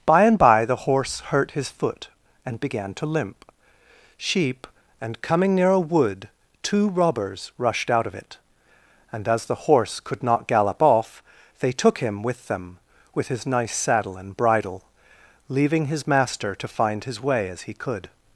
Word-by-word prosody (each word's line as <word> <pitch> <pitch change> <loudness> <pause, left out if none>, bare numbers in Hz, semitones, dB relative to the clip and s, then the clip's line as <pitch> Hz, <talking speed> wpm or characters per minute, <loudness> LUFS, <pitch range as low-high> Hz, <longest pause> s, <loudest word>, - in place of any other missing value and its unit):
By 160 +5 +8
and 225 0 +7
by 110 - +7
the 125 - 0
horse 135 -2 -1
hurt 140 -1 +1
his 140 -6 -4
foot, - - -6 0.4
and 120 -3 -8
began 100 -9 -5
to - - -6
limp; 155 -9 -4 0.7
sheep 130 -9 -1 0.3
and, 115 0 -9
coming 190 +4 +2
near 185 0 +4
a 190 0 +5
wood, 155 - 0 0.4
two 205 0 +2
robbers 165 - -1
rushed - - -1
out - - +2
of - - -11
it; - - -15 0.7
and 115 -3 -9
as 115 0 +1
the - - -3
horse - - +2
could - - -9
not 115 -1 +1
gallop 100 +6 +2
off, 115 -8 +4 0.4
they 130 - 0
took 225 - +3
him 105 -7 -4
with 125 +1 -5
them, 90 -2 -7 0.3
with - - -3
his 120 -5 -5
nice 120 -5 -1
saddle 95 -1 0
and 95 +1 -14
bridle, 105 -5 +1 0.7
leaving 145 +4 +1
his 150 -2 -4
master 130 -8 +1
to - - -8
find 105 -2 -2
his 125 -5 -8
way 135 -8 0
as 90 -2 -12
he - - -11
could. - - -8
125 Hz, 175 wpm, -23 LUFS, 105-155 Hz, 0.7 s, By